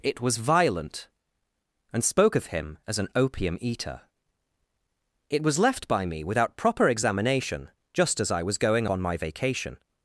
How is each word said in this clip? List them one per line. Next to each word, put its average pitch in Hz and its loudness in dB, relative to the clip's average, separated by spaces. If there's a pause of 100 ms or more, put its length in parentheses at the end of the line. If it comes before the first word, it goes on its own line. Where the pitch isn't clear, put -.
It - -2
was 120 0
violent, 117 0 (840)
and 117 0
spoke 208 4
of - 0
him 78 -6 (100)
as 107 -4
an 101 -2
opium 110 0
eater. 113 -8 (1300)
It 151 0
was 151 2
left 247 2
by 98 0
me 78 -4
without 117 0
proper 226 2
examination 110 0 (220)
just - 0
as 98 0
I 87 0
was 101 -2
going 113 2
on 92 0
my 87 -2
vacation. 120 -6 (260)